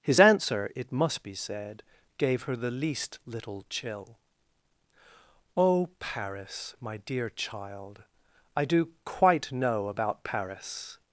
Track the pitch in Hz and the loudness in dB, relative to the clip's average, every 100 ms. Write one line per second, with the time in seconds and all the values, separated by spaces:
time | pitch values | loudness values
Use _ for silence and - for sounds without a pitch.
0 | - 135 208 214 - 107 101 - 123 127 | 4 10 10 10 2 -2 -2 -6 -6 0
1 | 156 - 104 95 - 104 104 107 _ _ | 0 -2 -10 -10 -8 -8 -8 -14 _ _
2 | _ - 139 127 - 123 120 123 156 139 | _ -2 0 0 -2 -4 -4 -4 -4 -4
3 | - - - 113 107 101 - - 120 104 | -8 -12 -12 -10 -10 -12 -10 -10 -8 -10
4 | 95 - _ _ _ _ _ _ _ _ | -12 -20 _ _ _ _ _ _ _ _
5 | - - - _ _ - 185 180 175 _ | -20 -20 -20 _ _ 2 4 4 0 _
6 | - 120 101 98 95 - - - 117 107 | -10 -6 -6 -8 -12 -12 -14 -12 -10 -10
7 | - 127 117 - - 104 98 101 98 101 | -6 -4 -4 -6 -10 -8 -10 -12 -14 -18
8 | - _ _ _ _ - 147 170 165 _ | -20 _ _ _ _ -4 2 2 0 _
9 | - - 185 170 - 127 127 113 101 101 | -14 4 4 4 -2 -2 0 0 -2 -2
10 | 107 - - 110 95 95 - - - - | -2 -4 -4 -4 -4 -10 -12 -14 -14 -20
11 | _ | _